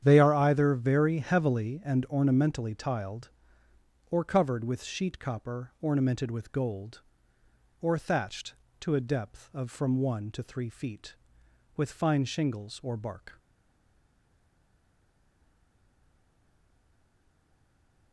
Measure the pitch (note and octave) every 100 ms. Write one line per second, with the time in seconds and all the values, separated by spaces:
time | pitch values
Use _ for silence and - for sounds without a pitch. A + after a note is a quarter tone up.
0 | C#3 D3 D3 D3 C#3+ C#3+ C#3+ C3 B2 C#3
1 | D3+ D#3+ B2 F3+ D3+ A#2+ A2 C#3+ C#3+ B2+
2 | B2+ C#3+ C#3 C3 D3+ C#3+ A2+ G#2+ C#3+ A#2+
3 | G2 A2+ - _ _ _ _ _ _ _
4 | _ E3+ E3 G3 C#3+ A#2+ A2+ B2+ - -
5 | F#3+ - - A2 - B2 B2+ _ D#3 C#3+
6 | C3 B2 B2 A#2 - C#3 B2 G2 G#2 -
7 | _ _ _ _ _ _ _ _ E3 E3
8 | - D#3+ G2 - - - _ _ - D3
9 | B2 C#3 G2+ - - C3 B2+ - C3+ C3
10 | C3+ A2+ G#2+ - A2+ - A#2+ - C3 G#2
11 | - - _ _ _ _ _ - D3 -
12 | D#3+ D3 C3 - D3+ G#2+ G#2 - C3 A#2
13 | G#2+ F#2 - - _ _ _ _ _ _
14 | _ _ _ _ _ _ _ _ _ _
15 | _ _ _ _ _ _ _ _ _ _
16 | _ _ _ _ _ _ _ _ _ _
17 | _ _ _ _ _ _ _ _ _ _
18 | _